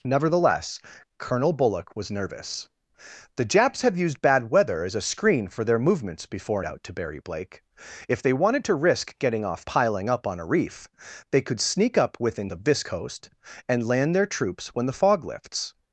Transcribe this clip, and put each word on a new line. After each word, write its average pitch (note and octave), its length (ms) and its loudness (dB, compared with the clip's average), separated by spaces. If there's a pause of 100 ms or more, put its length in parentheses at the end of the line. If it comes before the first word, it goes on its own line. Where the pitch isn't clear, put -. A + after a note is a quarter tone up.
Nevertheless, C#3+ 760 2 (400)
Colonel C3 340 0
Bullock A2 420 0
was G2+ 140 -6
nervous. - 600 -8 (680)
"The B2 80 0
Japs A3+ 380 2
have G#3 160 2
used E3+ 200 -2
bad C3 300 4
weather A#2 340 2
as F#2+ 120 -4
a G#2 60 0
screen C#3+ 460 2
for A2+ 160 -6
their A2+ 140 4
movements A#2+ 480 0
before G2 400 -4
out D2 160 -10
to - 120 -14
Barry D#2 260 -8
Blake. - 420 -10 (480)
"If B2 140 0
they C3 100 4
wanted G#3+ 300 2
to G3+ 100 0
risk D#3+ 460 2
getting A2+ 260 0
off F2 220 -6
piling A2 460 0
up A#2+ 180 -2
on F2+ 120 -4
a E2 60 -8
reef, B2 440 -4 (400)
they C#3 100 4
could B2+ 220 -4
sneak A#3 340 0
up C#3 240 2
within A2 300 -2
of F2+ 140 -12
this C#3+ 180 2
coast, - 500 -10 (380)
and A#2+ 200 0
land C3+ 260 2
their G3 120 2
troops G2+ 420 -4
when A#2+ 180 -2
the C3 120 -6
fog G3 260 4
lifts." - 500 -10 (180)